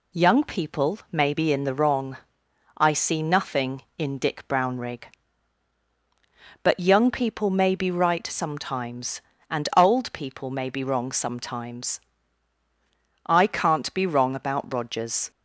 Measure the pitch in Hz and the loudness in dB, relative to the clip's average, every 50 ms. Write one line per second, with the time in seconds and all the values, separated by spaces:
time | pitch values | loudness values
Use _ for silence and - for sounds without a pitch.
0 | _ _ _ 170 175 175 208 277 302 - - 202 160 - - 160 139 143 202 - | _ _ _ 4 4 6 6 4 2 0 -4 -6 -6 -4 -2 0 0 0 0 -4
1 | - _ - 156 143 143 147 156 160 160 143 139 139 139 131 151 151 151 139 135 | -12 _ 0 0 0 2 2 0 2 2 2 2 0 -2 0 2 2 2 2 0
2 | 135 131 135 - _ _ _ _ _ _ _ _ _ _ _ - 160 156 151 - | -4 -8 -12 -14 _ _ _ _ _ _ _ _ _ _ _ 2 2 2 2 0
3 | - - 165 156 156 160 185 190 185 - - 139 135 131 135 131 _ _ _ - | -2 -2 -2 -2 2 2 2 2 2 0 -2 0 0 0 -4 -8 _ _ _ -4
4 | 156 139 139 131 - 139 - - - _ 143 131 131 127 127 123 120 120 123 120 | -4 -4 -2 0 -2 -2 -2 -2 -6 _ 0 0 0 0 -2 -4 -6 -8 -8 -10
5 | - - _ _ _ _ _ _ _ _ _ _ _ _ _ _ _ _ _ _ | -14 -20 _ _ _ _ _ _ _ _ _ _ _ _ _ _ _ _ _ _
6 | _ _ _ _ _ _ _ _ - - - _ _ 185 - - 175 180 190 208 | _ _ _ _ _ _ _ _ -20 -20 -20 _ _ 2 2 4 4 6 6 6
7 | 233 254 - - 247 220 _ - 214 202 185 190 190 190 190 180 185 185 175 175 | 6 4 2 0 -2 -2 _ -2 -2 0 2 2 2 2 2 0 -2 -2 0 2
8 | 180 175 175 170 - - - - 170 156 147 147 - - 139 127 120 120 120 123 | 2 2 0 -2 -6 -10 -6 -6 -6 -6 -6 -8 -6 -6 -6 -6 -6 -6 -8 -10
9 | 123 - - - _ _ _ _ _ _ 165 151 147 - - 180 175 190 233 262 | -10 -10 -10 -10 _ _ _ _ _ _ -6 -4 -4 2 4 6 6 6 4 2
10 | 240 - - - 147 131 _ - 139 131 135 135 131 131 123 139 131 131 135 127 | -2 -6 -10 -8 -10 -10 _ -10 -8 -6 -6 -6 -6 -6 -6 -6 -4 -2 -2 -2
11 | 120 131 - - - 127 123 120 - - 127 120 117 120 120 120 123 - - - | -2 -4 -6 -4 -4 -4 -6 -8 -8 -8 -8 -8 -8 -10 -12 -10 -8 -8 -10 -10
12 | _ _ _ _ _ _ _ _ _ _ _ _ _ _ _ _ _ _ _ _ | _ _ _ _ _ _ _ _ _ _ _ _ _ _ _ _ _ _ _ _
13 | _ _ _ _ _ - 165 175 190 208 - - - 170 156 151 120 - _ 185 | _ _ _ _ _ 4 6 6 6 4 2 0 2 2 2 2 -2 -4 _ -2
14 | 190 180 151 139 131 131 135 135 - 139 139 139 - - 135 123 117 117 - 117 | -2 2 2 2 2 2 0 -4 -4 -4 -4 -4 -4 -4 -4 -4 -4 -4 -6 -6
15 | 113 117 - - - - _ _ | -6 -4 -6 -6 -6 -8 _ _